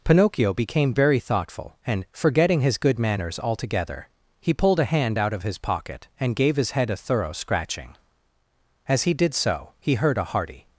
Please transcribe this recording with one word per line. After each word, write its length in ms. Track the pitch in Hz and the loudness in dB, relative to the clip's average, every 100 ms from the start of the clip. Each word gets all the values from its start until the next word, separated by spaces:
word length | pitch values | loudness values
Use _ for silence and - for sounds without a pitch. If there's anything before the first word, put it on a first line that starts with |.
Pinocchio 500 | - 165 208 - 104 | 6 6 4 2 0
became 400 | 95 113 156 143 | 0 -2 0 0
very 260 | 123 143 131 | 2 2 2
thoughtful 580 | - 104 82 - - _ | 0 -2 -2 -12 -14 _
and, 200 | - 101 - | -4 -4 -6
forgetting 500 | - 160 131 175 165 | -2 0 2 2 2
his 180 | 135 - | 0 2
good 180 | 143 117 | 0 2
manners 420 | 113 101 85 - | 0 -2 -4 -6
altogether, 680 | 117 113 107 98 87 67 - _ _ _ | -6 -4 -4 -4 -4 -10 -14 _ _ _
he 140 | - | -4
pulled 260 | 156 196 170 | 2 2 2
a 60 | |
hand 340 | 139 160 120 107 | 2 0 0 0
out 160 | 104 | -2
of 100 | 104 | -2
his 140 | 104 92 | -6 -6
pocket 500 | - 87 - 67 - _ | -4 -4 -6 -16 -18 _
and 200 | 127 117 | -4 2
gave 180 | 135 143 | 2 2
his 160 | 123 | -2
head 180 | 143 120 | -2 -2
a 60 | 98 | -4
thorough 380 | - 123 82 | -2 -2 -2
scratching. 640 | 78 - 90 78 - 62 - _ _ _ _ _ _ _ _ - | -6 -2 -2 -2 -10 -12 -20 _ _ _ _ _ _ _ _ -2
As 160 | 135 | 0
he 100 | 175 | 0
did 200 | 156 170 | 2 0
so, 380 | - - 78 - _ | 2 -2 -2 -6 _
he 180 | - 123 | -2 2
heard 220 | 151 113 | 2 0
a 60 | |
hearty 420 | 87 104 82 - _ | -2 -2 -4 -10 _